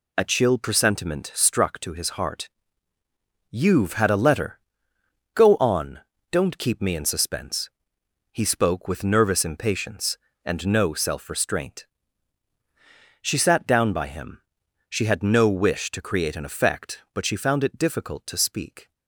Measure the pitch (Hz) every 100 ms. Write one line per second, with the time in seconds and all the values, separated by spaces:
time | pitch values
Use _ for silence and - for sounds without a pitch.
0 | _ - 98 - 123 127 - 104 110 101
1 | 87 73 - - - - 95 - 92 82
2 | 85 - 90 - - _ _ _ _ _
3 | _ _ _ _ _ 110 185 170 90 -
4 | 107 101 139 135 80 - _ _ _ _
5 | _ _ _ - 220 - 127 90 71 67
6 | _ _ _ 175 185 - 131 101 98 82
7 | 76 - - 67 69 - - _ _ _
8 | _ _ _ - 107 - 90 90 - 90
9 | 98 107 104 90 82 76 113 92 - 110
10 | - - _ _ - 85 90 110 92 78
11 | - 71 - 78 - 92 65 - - _
12 | _ _ _ _ _ _ _ _ _ -
13 | _ _ - 143 - 170 - 120 113 82
14 | 71 73 65 64 _ _ _ _ _ -
15 | 110 92 101 117 110 95 107 - - -
16 | - 95 78 78 71 - 110 76 - -
17 | _ - - 104 135 143 135 - 160 -
18 | - 76 - - - 107 78 - _ _